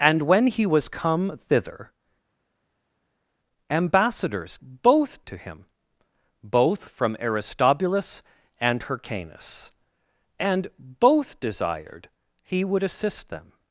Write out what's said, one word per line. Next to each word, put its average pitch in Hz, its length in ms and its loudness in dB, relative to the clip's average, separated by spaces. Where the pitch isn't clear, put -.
And 156 220 4
when 190 240 4
he 226 180 0
was 156 240 2
come 165 480 -2
thither, - 540 -2
ambassadors 160 880 0
both 254 640 2
to - 140 -12
him, 87 280 -14
both 123 420 2
from 110 340 -2
Aristobulus 143 1000 -2
and 120 220 0
Hyrcanus, - 880 -10
and 185 380 0
both 247 640 2
desired 85 680 -6
he 185 200 -2
would 190 200 0
assist - 460 -6
them. - 240 -14